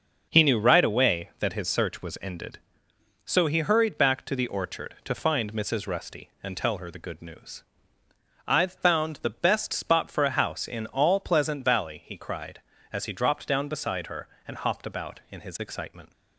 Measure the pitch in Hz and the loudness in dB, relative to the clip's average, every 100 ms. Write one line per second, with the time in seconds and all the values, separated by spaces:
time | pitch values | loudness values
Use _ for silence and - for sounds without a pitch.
0 | _ _ _ 160 156 117 113 160 139 110 | _ _ _ 6 6 6 6 6 6 4
1 | 127 85 87 _ 101 110 92 - 104 - | 4 2 -4 _ -2 -2 -2 0 0 -2
2 | 87 - 95 87 - - _ _ _ _ | -8 -6 -8 -8 -10 -14 _ _ _ _
3 | _ _ - - 160 160 151 220 226 156 | _ _ 0 0 2 0 2 2 2 2
4 | 135 131 - 127 123 98 92 - 78 - | 2 2 -2 -2 0 -2 -4 -6 -10 -12
5 | - - 160 147 107 110 107 110 98 85 | -6 -2 0 0 -2 -4 -2 -4 -2 -4
6 | - - - _ 98 95 123 98 87 82 | -6 -16 -18 _ -10 -2 -2 -2 -8 -8
7 | 90 78 85 - - - _ _ _ _ | -10 -10 -12 -14 -16 -18 _ _ _ _
8 | _ _ _ _ - 143 180 - 180 165 | _ _ _ _ 0 0 0 2 2 4
9 | 156 151 - - 175 214 - - - 165 | 0 -2 -4 2 2 2 -2 -6 2 2
10 | - - 143 131 101 80 - 117 110 135 | 2 0 2 2 0 -2 -6 -6 -4 2
11 | 156 196 - 165 139 147 127 117 80 78 | 4 2 2 2 2 0 2 2 0 -10
12 | - 92 - 85 78 - _ _ _ 104 | -12 -12 -6 -6 -6 -14 _ _ _ -8
13 | - 95 123 147 - 139 143 147 117 92 | -6 0 0 0 0 0 0 -4 -2 -4
14 | 85 78 - _ - - 120 110 107 92 | -4 -10 -10 _ -14 -4 -2 -2 -6 -6
15 | 80 - _ 92 95 - 110 - 82 87 | -8 -10 _ -12 -10 -8 -8 -8 -10 -12
16 | 78 _ _ | -20 _ _